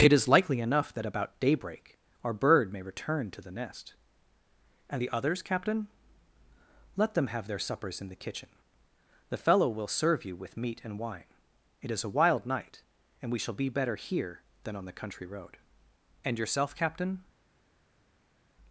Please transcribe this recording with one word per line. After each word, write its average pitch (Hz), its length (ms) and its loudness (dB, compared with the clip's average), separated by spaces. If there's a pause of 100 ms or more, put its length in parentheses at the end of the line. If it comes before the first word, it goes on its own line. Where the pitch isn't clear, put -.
It 143 100 10
is 135 160 6
likely 143 340 6
enough 135 340 2
that 110 100 -4
about 104 340 -4
daybreak 131 600 0 (240)
our 117 100 -2
bird 123 400 4
may 98 80 -6
return 110 480 -4
to - 120 -12
the 92 100 -14
nest." 107 420 -10 (960)
"And 143 100 -4
the 123 120 -2
others, 139 340 0
captain?" 208 460 -2 (1040)
"Let 214 200 0
them 143 120 2
have 107 220 -6
their 104 120 -4
suppers 101 400 -6
in 98 100 -8
the 92 140 -14
kitchen. - 280 -8 (800)
The 113 80 -4
fellow 170 320 4
will 107 160 -4
serve 156 360 0
you 92 140 -8
with 95 180 -12
meat 117 300 -6
and 104 140 -8
wine. 107 260 -8 (560)
It 117 100 -6
is 110 140 -4
a 101 80 -6
wild 147 320 4
night, - 380 -6 (400)
and 120 80 -4
we 117 80 0
shall 107 160 -4
be 135 140 -2
better 123 260 0
here 104 480 -4 (220)
than 107 100 -6
on 95 100 -6
the 92 160 -12
country 95 280 -8
road." 95 300 -12 (680)
"And 120 160 -2
yourself, 139 340 -2
captain?" 180 480 -4 (1500)